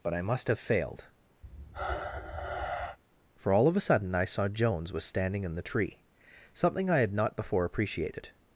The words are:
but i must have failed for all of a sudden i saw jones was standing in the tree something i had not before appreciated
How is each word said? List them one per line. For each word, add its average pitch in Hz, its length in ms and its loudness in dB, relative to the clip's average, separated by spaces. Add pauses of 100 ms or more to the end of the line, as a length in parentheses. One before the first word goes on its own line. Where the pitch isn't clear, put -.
but 85 120 -2
i 87 80 -2
must 117 240 0
have 113 100 2
failed - 480 -2 (2250)
for - 160 0
all 110 160 6
of 175 80 2
a 202 60 2
sudden 104 340 2
i 90 100 4
saw 101 240 0
jones 101 440 0
was 80 120 -2
standing 98 400 0
in 82 120 -4
the 87 80 -6
tree - 400 -2 (500)
something 185 360 2
i 160 100 6
had 107 120 4
not 107 240 0
before 98 280 2
appreciated - 680 -2 (260)